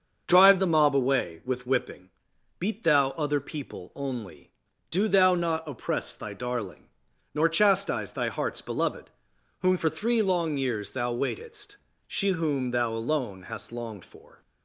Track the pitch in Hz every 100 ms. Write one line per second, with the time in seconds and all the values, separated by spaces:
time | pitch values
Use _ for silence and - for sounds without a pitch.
0 | _ _ - 180 196 190 185 156 147 135
1 | 127 135 90 82 120 123 123 127 - -
2 | 92 _ _ _ _ _ 196 - 165 143
3 | 135 151 147 143 - 156 127 101 90 139
4 | 139 123 98 76 67 _ _ _ _ 180
5 | 214 190 185 180 170 160 160 131 - 143
6 | - - 110 101 123 123 98 78 - _
7 | _ _ _ 147 165 160 208 190 - 117
8 | 101 - 120 107 131 - - 120 160 95
9 | - _ _ _ _ _ 185 185 160 -
10 | 220 240 196 180 165 143 131 110 101 131
11 | 123 120 135 107 82 - - - _ _
12 | _ - 196 170 160 139 127 123 120 113
13 | 117 151 117 95 90 110 - 120 117 104
14 | - 80 73 - _ _